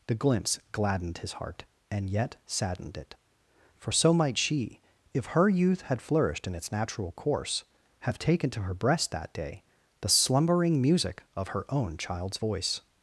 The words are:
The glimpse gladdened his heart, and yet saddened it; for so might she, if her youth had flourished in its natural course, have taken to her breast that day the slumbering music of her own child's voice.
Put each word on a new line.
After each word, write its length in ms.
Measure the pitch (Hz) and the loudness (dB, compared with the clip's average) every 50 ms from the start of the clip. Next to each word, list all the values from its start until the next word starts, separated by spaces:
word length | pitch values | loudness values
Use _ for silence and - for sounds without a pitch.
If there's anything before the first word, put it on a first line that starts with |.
| _ | _
The 80 | - 123 | -2 -2
glimpse 440 | 110 - 139 123 98 - - - - _ _ | 2 2 2 2 2 0 -2 -4 -4 _ _
gladdened 480 | - 110 104 101 98 90 87 85 82 - | -2 0 0 0 0 0 -2 -6 -6 -8
his 140 | - 95 - | -10 -10 -10
heart, 320 | - - - - - - _ _ _ _ _ | -10 -10 -10 -10 -14 -18 _ _ _ _ _
and 200 | 104 101 98 95 | -6 -4 -4 -2
yet 280 | 98 104 117 - - _ _ | -2 -2 -2 -2 -6 _ _
saddened 520 | - - - 117 92 90 - - - - | -8 -4 -4 -2 -4 -4 -6 -8 -12 -12
it; 180 | 78 67 _ - _ _ _ _ _ _ _ _ _ _ _ _ | -12 -14 _ -20 _ _ _ _ _ _ _ _ _ _ _ _
for 140 | _ - 120 | _ -6 -2
so 240 | - - - 165 170 | 0 4 4 4 6
might 240 | 170 160 139 110 | 6 2 2 0
she, 420 | - - - 151 147 113 - - _ _ _ _ _ _ _ - | -2 -2 0 0 -2 -2 -4 -8 _ _ _ _ _ _ _ -4
if 140 | 135 - | -4 -4
her 220 | - - 156 185 214 | 0 2 4 4 6
youth 340 | 196 175 180 185 185 - - | 4 4 4 4 2 0 0
had 180 | - 135 - | -4 -4 -4
flourished 460 | - - 147 160 135 80 76 - - | 0 0 2 2 2 2 0 -4 -6
in 80 | 95 90 | -6 -6
its 160 | 85 - - | -6 -6 -4
natural 400 | 113 107 110 - - - 101 85 - | -2 -2 -2 -2 -4 -6 -6 -8 -8
course, 500 | - - 147 139 85 - - - - - _ _ _ _ _ _ _ | -4 -2 -2 -2 -2 -2 -4 -6 -6 -8 _ _ _ _ _ _ _
have 180 | - 123 107 - | -4 -4 -4 0
taken 320 | - 151 170 170 - 135 | 2 2 2 2 0 -4
to 100 | - 107 | -4 -4
her 140 | 98 92 90 | -6 -6 -4
breast 360 | 90 - 123 156 156 - - | 0 2 2 2 2 0 -4
that 220 | - 80 78 - | -4 -8 -8 -8
day 300 | _ - 76 71 - - _ _ _ _ _ _ _ _ | _ -8 -8 -8 -10 -14 _ _ _ _ _ _ _ _
the 80 | - 104 | 0 2
slumbering 720 | - - - - 127 135 160 170 175 175 170 170 165 135 | 4 4 4 4 4 4 6 4 4 4 4 4 4 4
music 420 | 123 139 175 175 - 90 85 - - _ _ | 6 6 4 4 2 -2 -4 -8 -18 _ _
of 140 | 98 95 - | -6 -6 -2
her 160 | - 101 - - | -4 -6 -4 0
own 280 | 139 143 117 85 82 | 0 0 0 0 -4
child's 400 | 80 - - 90 87 90 95 - | -6 -6 -6 -4 -4 -4 -4 -4
voice. 480 | - 113 110 101 95 98 - - - _ _ _ _ | -2 -2 -2 -2 -2 -2 -4 -4 -6 _ _ _ _